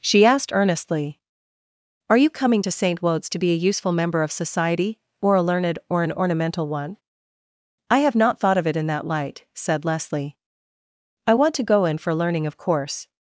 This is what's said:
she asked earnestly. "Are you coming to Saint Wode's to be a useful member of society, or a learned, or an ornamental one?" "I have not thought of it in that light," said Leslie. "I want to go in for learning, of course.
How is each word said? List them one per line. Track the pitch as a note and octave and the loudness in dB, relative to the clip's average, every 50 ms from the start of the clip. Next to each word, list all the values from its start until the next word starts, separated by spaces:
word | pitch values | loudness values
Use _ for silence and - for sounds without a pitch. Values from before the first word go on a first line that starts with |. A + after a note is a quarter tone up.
she | - - - G3+ G#3 | -2 4 6 6 6
asked | A3+ C4 C#4 - - | 6 6 2 -2 -2
earnestly. | - F#3+ G3+ G3 E3+ - - _ E3+ D3+ D3 D3 D3 _ _ _ _ _ _ _ _ _ _ _ _ _ _ _ _ _ _ - | -2 0 2 0 0 -2 -4 _ -4 -4 -4 -6 -10 _ _ _ _ _ _ _ _ _ _ _ _ _ _ _ _ _ _ 2
"Are | A3 | 4
you | B3 C#4+ D#4 | 4 4 2
coming | - - C4+ B3+ A#3 G#3 | 2 0 0 2 2 2
to | F#3+ F#3 | 0 -2
Saint | - - G3+ F3+ F3 F3 F3 | -4 -2 -2 -2 -2 0 0
Wode's | E3+ E3 D#3+ - - | 0 0 -2 -4 -6
to | - F3+ | -4 -2
be | F#3 F3 | 0 0
a | E3+ E3 E3+ | 0 2 0
useful | F#3+ G3+ - - F#3+ | 0 -2 0 -2 -2
member | F3 E3+ E3+ E3+ E3+ E3 D#3 | 0 0 0 0 0 -2 -2
of | D#3 | -2
society, | - - F3 - - F3+ E3 E3+ E3+ E3+ F3+ G#3+ A3 _ _ _ _ _ | -4 -8 -8 -6 -4 -2 -2 -2 0 -2 -2 -4 -6 _ _ _ _ _
or | - G3+ G3 | 0 2 2
a | F#3 E3+ | 2 2
learned, | F3 F3 F3+ F3+ E3+ E3 - _ _ | 2 0 0 -2 -2 -4 -6 _ _
or | F3+ F3 E3+ | -2 -2 -2
an | D#3+ - | -2 -2
ornamental | - F#3 F3+ E3+ D#3+ D#3+ E3 - E3+ D#3 D3 | -2 -2 0 0 0 -2 -4 -4 -4 -6 -4
one?" | D3+ D3 C#3+ D#3 G3+ _ _ _ _ _ _ _ _ _ _ _ _ _ _ _ _ _ _ _ | -6 -6 -8 -10 -12 _ _ _ _ _ _ _ _ _ _ _ _ _ _ _ _ _ _ _
"I | A#3 C4+ | 0 2
have | D4 C#4+ A3+ | 2 2 4
not | A3+ A3 A#3 - _ | 4 2 2 2 _
thought | - F#3+ F#3+ | 0 2 2
of | F#3 E3 | 2 0
it | E3 D3+ | 0 -2
in | E3 D#3 | -2 -2
that | D#3 D3+ D3+ - | -2 -4 -4 -4
light," | D3+ D#3+ D#3 C#3+ C#3 - - _ _ _ | -4 -4 -4 -4 -6 -10 -14 _ _ _
said | - - - D#3+ D3+ D3+ | -10 -4 -2 -2 -2 -2
Leslie. | E3 D#3+ D#3+ - - - D3 C#3+ C#3+ - _ _ _ _ _ _ _ _ _ _ _ _ _ _ _ _ _ _ | -4 -4 -4 -4 -6 -6 -6 -6 -8 -12 _ _ _ _ _ _ _ _ _ _ _ _ _ _ _ _ _ _
"I | - A3+ | 0 2
want | A#3+ C#4+ D#4+ D#4 | 4 2 0 0
to | - A#3 G3+ | -2 0 2
go | G#3 G#3 F#3 | 2 2 2
in | E3 D#3 | 0 -2
for | D#3 - F3 D#3+ | -2 -2 -2 -2
learning, | D#3+ E3+ F3 E3+ D#3+ D#3 | 0 0 -2 -2 -2 -4
of | D3+ - | -4 -8
course. | _ - F#3 E3+ D3 C#3 D3 - - - _ _ _ _ | _ -2 -2 0 0 -2 -6 -10 -12 -14 _ _ _ _